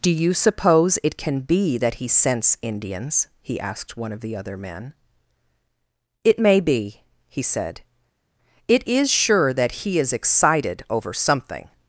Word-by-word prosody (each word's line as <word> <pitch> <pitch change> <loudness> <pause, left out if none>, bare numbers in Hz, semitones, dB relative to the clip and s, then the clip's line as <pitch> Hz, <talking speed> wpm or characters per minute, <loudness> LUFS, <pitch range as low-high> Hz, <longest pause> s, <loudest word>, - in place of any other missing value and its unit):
"Do 180 - +2
you 170 +1 +1
suppose 180 -3 +3
it 150 0 -1
can 140 -4 -5
be 165 0 0
that 120 -1 -2
he 125 - -9
scents 120 -1 +4
Indians?" 110 +5 -3
he - - -8
asked - - -9
one 115 -1 -9
of 105 +1 -12
the 110 -1 -9
other 100 -1 -10
men. 95 - -13 1.3
"It 445 -1 +4
may 200 -3 +5
be," 115 - -3 0.2
he - - -7
said. - - -4 0.9
"It 245 +2 +3
is 270 +3 +1
sure 200 - +4
that 125 -2 -1
he 195 -5 -2
is 135 -5 0
excited 120 - +2
over - - -5
something. - - -2
135 Hz, 155 wpm, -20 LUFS, 115-180 Hz, 1.3 s, may